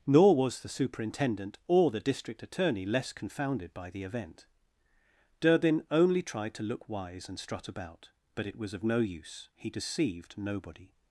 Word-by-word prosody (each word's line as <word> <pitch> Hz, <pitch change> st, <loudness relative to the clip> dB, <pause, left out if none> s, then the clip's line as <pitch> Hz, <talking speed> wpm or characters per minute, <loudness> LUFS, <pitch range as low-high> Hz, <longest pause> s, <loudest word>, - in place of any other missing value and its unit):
Nor 155 Hz, +9 st, +10 dB
was 130 Hz, -2 st, 0 dB
the -, -, -11 dB
superintendent 115 Hz, -5 st, -3 dB
or 175 Hz, -3 st, +7 dB
the 110 Hz, -, -3 dB
district 120 Hz, -2 st, -4 dB
attorney 155 Hz, -, -1 dB
less 125 Hz, +5 st, -1 dB
confounded 125 Hz, -3 st, -5 dB
by 90 Hz, -1 st, -11 dB
the 95 Hz, +1 st, -9 dB
event. 95 Hz, -3 st, -9 dB, 0.9 s
Durbin 160 Hz, -1 st, +5 dB
only 180 Hz, +4 st, +6 dB
tried 110 Hz, -9 st, -6 dB
to -, -, -7 dB
look 105 Hz, -, -6 dB
wise 90 Hz, -3 st, -8 dB
and 95 Hz, -, -9 dB
strut -, -, -8 dB
about, -, -, -12 dB, 0.3 s
but 110 Hz, -, -4 dB
it 100 Hz, -, -9 dB
was 105 Hz, -4 st, -8 dB
of -, -, -9 dB
no 115 Hz, +1 st, +2 dB
use; 95 Hz, -9 st, -4 dB
he -, -, -8 dB
deceived 85 Hz, +4 st, -3 dB
nobody. 95 Hz, -2 st, -8 dB
110 Hz, 170 wpm, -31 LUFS, 95-140 Hz, 0.9 s, Nor